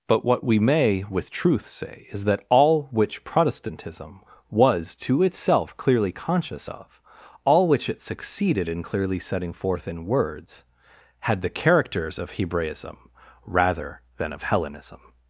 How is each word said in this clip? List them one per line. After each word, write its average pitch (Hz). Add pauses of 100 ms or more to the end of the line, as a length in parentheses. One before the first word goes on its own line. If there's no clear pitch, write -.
But 113
what 120
we 113
may 113
with 92
truth 156
say -
is, 101
that 101
all 143
which 110
Protestantism 90 (280)
was 104
to 139
itself 175
clearly 113
conscious -
of, - (440)
all 170
which 143
it -
succeeded 117
in 85
clearly 95
setting 90
forth 90
in 85
words, 82 (560)
had 101
the 92
characters 101
of 87
Hebraism 82 (340)
rather 90 (160)
than 78
of 73
Hellenism. 73 (300)